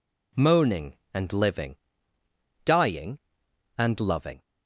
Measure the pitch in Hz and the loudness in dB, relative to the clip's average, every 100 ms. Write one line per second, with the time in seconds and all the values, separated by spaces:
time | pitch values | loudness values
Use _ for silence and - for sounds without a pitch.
0 | _ _ _ - 147 170 139 90 73 - | _ _ _ 0 4 6 4 0 -6 -16
1 | _ 95 92 98 104 82 71 67 _ _ | _ -6 -4 0 0 0 -10 -12 _ _
2 | _ _ _ _ _ _ - 165 139 78 | _ _ _ _ _ _ 0 2 0 -4
3 | 80 143 _ _ _ _ _ - 117 107 | -10 -14 _ _ _ _ _ -2 -2 0
4 | 101 82 73 65 _ _ | -2 -2 -6 -16 _ _